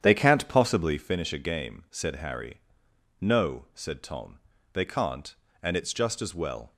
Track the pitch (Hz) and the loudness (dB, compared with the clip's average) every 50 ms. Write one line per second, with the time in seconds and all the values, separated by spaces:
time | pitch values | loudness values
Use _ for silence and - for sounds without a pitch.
0 | - 208 208 - - 139 147 131 - - - 131 120 - - 98 80 80 73 76 | 6 6 6 8 6 6 6 6 2 4 4 4 4 6 2 0 2 0 -2 -2
1 | - - 92 87 82 - - 71 67 85 82 78 67 57 50 - - _ - - | -2 -4 -4 -2 -2 -4 -6 -6 -4 -4 -4 -4 -4 -8 -10 -16 -20 _ -10 -6
2 | - 82 69 71 80 73 62 60 58 60 62 _ _ _ _ _ _ _ _ _ | -6 -6 -6 -4 -8 -6 -6 -6 -8 -10 -14 _ _ _ _ _ _ _ _ _
3 | _ _ _ _ 90 104 120 120 95 76 64 60 - _ _ - - - 73 64 | _ _ _ _ 0 2 4 4 2 2 -2 -6 -12 _ _ -12 -8 -8 -8 -8
4 | - - 76 62 52 50 50 - _ _ _ _ _ _ _ 95 92 - - 143 | -10 -10 -10 -10 -10 -12 -18 -20 _ _ _ _ _ _ _ -2 -2 0 0 0
5 | 113 76 64 69 73 - - _ _ _ _ _ - 87 87 87 80 - - - | 0 0 -2 -6 -12 -16 -18 _ _ _ _ _ -4 0 0 0 -2 -2 -2 0
6 | 117 113 - - 113 95 85 85 80 71 62 57 57 - _ | 0 0 0 -4 -6 -6 -4 -4 -4 -4 -4 -8 -10 -14 _